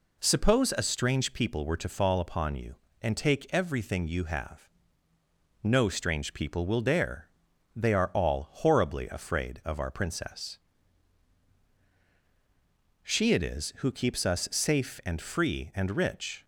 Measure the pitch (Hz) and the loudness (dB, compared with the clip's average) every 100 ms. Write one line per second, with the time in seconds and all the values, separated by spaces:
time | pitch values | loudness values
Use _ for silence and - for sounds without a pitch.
0 | _ _ - 160 - 233 262 113 - - | _ _ 0 4 6 6 4 0 -2 0
1 | 123 135 - - 120 78 73 82 - - | 2 2 0 -2 -2 0 -2 -2 -4 0
2 | 95 92 82 85 76 69 60 58 _ _ | 2 2 0 -2 -2 -4 -8 -16 _ _
3 | 113 107 151 139 - 165 180 135 101 92 | -4 0 2 0 0 -2 0 -4 -2 -2
4 | 82 85 82 78 58 - _ _ _ _ | 0 -2 -2 -4 -6 -16 _ _ _ _
5 | _ _ _ _ _ _ 104 131 107 - | _ _ _ _ _ _ 2 4 4 0
6 | 87 78 71 - 73 87 87 117 117 175 | 0 0 -2 -6 -4 -2 0 0 2 0
7 | 62 62 - _ _ _ _ - 113 101 | -2 -6 -16 _ _ _ _ -2 2 4
8 | 90 107 85 67 69 - 160 147 80 69 | 2 2 2 0 -4 0 4 6 4 -2
9 | 64 - - 80 62 - 80 76 67 - | -6 -10 -2 -2 -2 -8 -6 -4 -4 -2
10 | 90 - - - - - _ _ _ _ | -4 -4 -10 -10 -12 -14 _ _ _ _
11 | _ _ _ _ _ _ _ _ _ _ | _ _ _ _ _ _ _ _ _ _
12 | _ _ _ _ _ _ _ _ _ _ | _ _ _ _ _ _ _ _ _ _
13 | - - 226 147 67 64 - - 135 - | -4 0 4 4 2 -4 -8 -2 -4 0
14 | 123 - 101 87 - - - 147 120 - | -2 0 0 0 -2 -2 2 0 -2 -8
15 | - 85 - - 165 69 65 - 95 113 | -4 -4 -4 -2 0 -2 -4 -4 -2 0
16 | 185 - - - | -2 -4 -12 -10